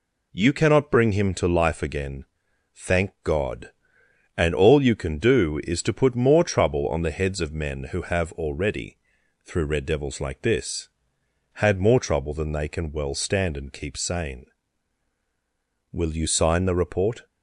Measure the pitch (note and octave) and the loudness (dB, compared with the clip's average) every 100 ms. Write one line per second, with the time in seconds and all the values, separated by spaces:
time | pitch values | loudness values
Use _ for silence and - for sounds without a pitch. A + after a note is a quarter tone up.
0 | _ _ _ F2 A#2 C#3+ D#3 D3+ C#3 B2 | _ _ _ 0 0 4 4 4 4 4
1 | A#2 G2 G2 F2+ F2+ E2+ E2 - D#2 C#2+ | 4 2 0 0 2 4 2 0 -6 -6
2 | C#2 C2+ - _ _ _ _ _ - F#2 | -8 -10 -14 _ _ _ _ _ 0 0
3 | G2 _ - D#2 C2 A#1 - _ _ _ | 0 _ -2 -2 -2 -8 -16 _ _ _
4 | _ _ _ - E2+ D#2 G2 D3 C3 A2 | _ _ _ -2 0 6 8 8 6 0
5 | E2+ D#2 A2 C3+ D#2+ D2+ - E2+ - A2 | -2 0 2 4 2 -2 -4 -4 -4 0
6 | C3+ A#2+ B2+ D#3+ E3+ - D#2+ C#2+ C#2+ D#2 | 0 2 4 4 2 2 2 0 -2 -2
7 | E2 D2+ F#2+ F#2+ D#2 D#2 D2 C2+ C2+ F2+ | -4 -2 -4 -2 -6 -4 -6 -6 -8 -8
8 | - E2+ E2 - D#2 D2 G#2 C#2 G1+ _ | -4 -4 -4 -4 -6 -2 -4 -4 -12 _
9 | _ _ _ _ - F2+ D2 D2+ C#2 D#2 | _ _ _ _ -6 -4 -2 -2 -2 -4
10 | C#2+ - C#2+ C2+ A2+ F#2 - - - _ | -4 -6 -8 -4 -2 -2 -4 -12 -14 _
11 | _ _ _ _ _ - G#2+ F#2+ G2 B2 | _ _ _ _ _ 0 0 2 4 4
12 | - D2+ C#2+ D2+ D2+ D2+ D2+ - D#2+ D2 | 2 -2 -2 -6 -4 -4 -4 -6 -6 -6
13 | C#2+ C#2 - G2 F#2 C#2+ C#2 - D2 - | -6 -6 -2 -2 -2 -6 -12 -12 -12 -8
14 | - F2 D2+ B1+ - _ _ _ _ _ | -6 -6 -6 -10 -18 _ _ _ _ _
15 | _ _ _ _ _ _ _ _ _ F2+ | _ _ _ _ _ _ _ _ _ -4
16 | E2 D#2+ D#2 - E2 E2+ F#2 F2+ E2+ - | -2 -2 -2 2 2 2 2 0 -2 0
17 | G2+ A#2+ _ _ | -2 -2 _ _